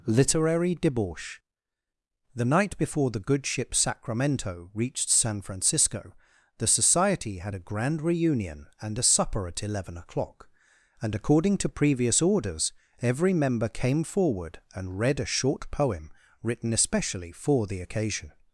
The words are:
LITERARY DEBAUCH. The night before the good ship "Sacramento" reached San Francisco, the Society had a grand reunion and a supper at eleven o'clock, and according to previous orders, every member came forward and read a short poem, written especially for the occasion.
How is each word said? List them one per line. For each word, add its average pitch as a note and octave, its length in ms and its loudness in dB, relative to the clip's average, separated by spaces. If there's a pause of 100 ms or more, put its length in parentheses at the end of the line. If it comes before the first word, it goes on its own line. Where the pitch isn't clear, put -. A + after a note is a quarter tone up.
LITERARY D#3+ 720 4
DEBAUCH. A#2 600 -2 (920)
The A#2 120 -2
night D#3+ 340 2
before C3+ 320 0
the G#2+ 80 -4
good C3+ 260 0
ship - 300 -4
"Sacramento" A2 1000 -2
reached A#2 380 -2
San G#2 320 2
Francisco, - 720 0 (420)
the A2+ 80 -2
Society E3 720 2
had G2 180 -8
a F2+ 120 -10
grand B2+ 340 -2
reunion C#3+ 680 0 (120)
and G#2+ 180 -6
a B2 40 -2
supper A#2 440 2
at F2 160 -8
eleven G2+ 360 -6
o'clock, - 500 -8 (540)
and G#2+ 120 -2
according D#3+ 440 4
to E3 100 -2
previous B2+ 540 2
orders, C#3+ 500 0 (300)
every D3 320 2
member B2 340 2
came C3+ 340 0
forward A2+ 600 -2 (120)
and F#2+ 240 -8
read C3 220 0
a A2 60 -4
short - 440 -2
poem, F#2 420 -2 (300)
written A2+ 300 -2
especially G2+ 600 -2
for C3 340 0
the F#2 160 -6
occasion. G#2 500 -4 (220)